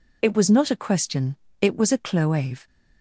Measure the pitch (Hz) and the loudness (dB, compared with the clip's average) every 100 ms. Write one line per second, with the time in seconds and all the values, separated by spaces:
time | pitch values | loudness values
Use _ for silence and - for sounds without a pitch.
0 | _ _ 220 214 190 220 294 247 - 190 | _ _ -2 2 4 4 2 -4 -2 -2
1 | - 139 131 139 - _ 202 - 214 262 | -2 -4 -4 -6 -16 _ -2 0 -2 -2
2 | - 180 156 156 131 127 - _ _ _ | -2 0 0 0 -4 -10 -18 _ _ _